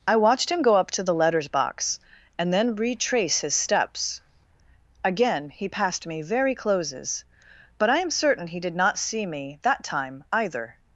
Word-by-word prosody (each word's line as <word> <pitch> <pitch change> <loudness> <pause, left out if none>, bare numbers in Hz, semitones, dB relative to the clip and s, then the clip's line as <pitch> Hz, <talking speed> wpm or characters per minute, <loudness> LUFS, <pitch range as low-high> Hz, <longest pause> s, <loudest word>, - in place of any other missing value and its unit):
I - - +5
watched 225 +8 +4
him 350 -2 +1
go 230 -5 +7
up 185 -2 +3
to 200 - -1
the 185 -1 +1
letters 165 -2 +2
box - - -1 0.4
and 170 +1 -1
then 220 +5 +2
retrace 240 +2 +1
his - - -3
steps. - - +1 0.8
Again 190 -6 +1
he 195 +7 -7
passed 185 -3 -2
me 160 -1 -7
very 260 +9 +1
closes, 180 - -2 0.5
but 215 +1 +3
I 275 +6 +5
am 360 -1 -2
certain 275 - +2
he 175 +1 -8
did 175 -1 -5
not 180 +1 +3
see 220 -1 -2
me 145 -4 -9
that - - +1
time, 135 0 -5
either. 175 - -2
190 Hz, 175 wpm, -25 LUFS, 165-230 Hz, 0.8 s, go